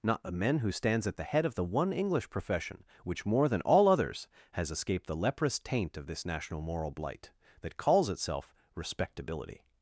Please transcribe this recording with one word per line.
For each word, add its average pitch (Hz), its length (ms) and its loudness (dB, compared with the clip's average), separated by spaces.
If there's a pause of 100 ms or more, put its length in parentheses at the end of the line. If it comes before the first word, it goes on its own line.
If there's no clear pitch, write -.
Not 110 200 0
the 95 80 -6
men 107 280 2
who 110 120 2
stands 110 340 0
at 98 120 -2
the 82 60 -6
head 151 240 0
of 143 120 -2
the 92 80 0
one 135 280 0
English 185 380 0
profession 92 540 -4 (180)
which 90 240 -4
more 123 220 4
than 107 140 0
all 196 260 8
others 139 400 2 (240)
has 80 180 -2
escaped 90 360 -2
the 80 100 -4
leprous 123 420 0
taint 104 380 -2
of 73 100 -8
this 78 180 -8
national 80 360 -4
moral 80 320 -4
blight - 400 -8 (300)
that 82 140 -8
calls 165 320 4
itself 78 460 -4 (200)
"respectability." - 880 -6 (180)